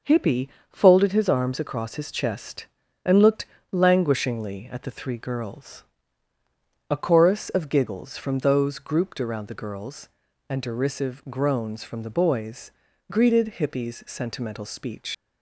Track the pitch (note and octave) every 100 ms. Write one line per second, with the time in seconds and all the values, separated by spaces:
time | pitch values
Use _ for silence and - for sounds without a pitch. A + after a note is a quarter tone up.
0 | - D#4+ E3 B2 C3+ _ _ - G3 F#3
1 | F#3+ G3+ G3 C3 B2+ B2+ - B2 A2+ -
2 | D3 - B2 G#2 - - - _ _ _
3 | - G3 G#3+ G#3+ - _ _ F3+ F3+ F#3
4 | D#3+ C3 C3+ A#2 G#2+ G2 A#2 B2 - -
5 | C3+ A#2+ - B2 A2 - - - _ _
6 | _ _ _ _ _ _ _ _ _ D3
7 | - E3 F3 G#3 - F#3 D3+ C#3+ A#2 F#2+
8 | - - C#3 C3+ C#3 C#3+ C#3+ C#3 - D#3
9 | F#3+ - A#2 A2 G#2 A2 G#2+ G2+ G#2+ -
10 | - _ _ _ _ C3+ B2 A#2 C#3 -
11 | C3 C3 C#3 B2+ C#3+ C3 A2 A2 - A2+
12 | A2+ C3+ F3+ A#2+ A2 A#2 - _ _ _
13 | _ G3 A#3+ A#3 A3 - D3+ C3 A#2+ A#2
14 | - - A#2+ - A2+ G#2+ G#2 - B2 A2
15 | - - _ _